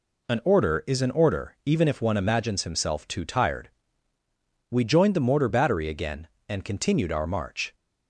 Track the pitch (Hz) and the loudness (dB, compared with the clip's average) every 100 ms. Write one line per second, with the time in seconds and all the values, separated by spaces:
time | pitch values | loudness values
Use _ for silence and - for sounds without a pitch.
0 | _ _ - 117 175 196 98 78 - 131 | _ _ -4 -2 2 2 4 0 -2 -2
1 | 127 156 160 78 64 _ - 160 160 131 | -2 2 2 2 -6 _ -2 2 2 2
2 | 113 104 95 117 110 98 85 80 85 76 | 0 2 2 0 -2 -4 -4 -4 -4 -4
3 | - - 82 127 104 64 57 _ _ _ | -6 -8 -4 0 0 -2 -12 _ _ _
4 | _ _ _ _ _ _ _ 120 113 156 | _ _ _ _ _ _ _ -2 4 4
5 | 208 180 123 147 123 117 147 90 78 78 | 4 2 2 2 2 2 2 0 -2 -4
6 | 78 73 80 _ - 101 - 101 - 196 | -6 -6 -14 _ -8 -8 -6 -4 0 0
7 | 85 78 80 92 64 - - _ _ _ | 0 -2 -2 -4 -6 -8 -10 _ _ _